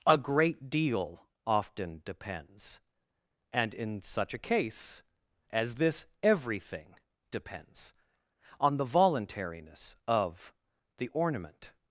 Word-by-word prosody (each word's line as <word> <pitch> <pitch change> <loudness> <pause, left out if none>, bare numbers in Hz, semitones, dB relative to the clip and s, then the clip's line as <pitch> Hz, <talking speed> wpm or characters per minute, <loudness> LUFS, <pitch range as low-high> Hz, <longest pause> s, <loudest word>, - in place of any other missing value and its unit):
A 155 - +11
great 145 +1 +2
deal 150 -3 0 0.2
often 100 -6 -1
depends, - - -10 0.7
and 120 -2 +2
in 110 -3 -5
such - - -3
a - - -6
case - - -1 0.5
as 115 +1 0
this, 160 +3 +2 0.2
everything 125 - +1 0.3
depends, - - -10 0.7
on 145 0 +5
the 140 - +1
Voluntariness 100 - +1
of 100 -7 0 0.4
the 125 -1 -4
ornament. 150 - -3
120 Hz, 100 wpm, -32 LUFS, 100-150 Hz, 0.7 s, A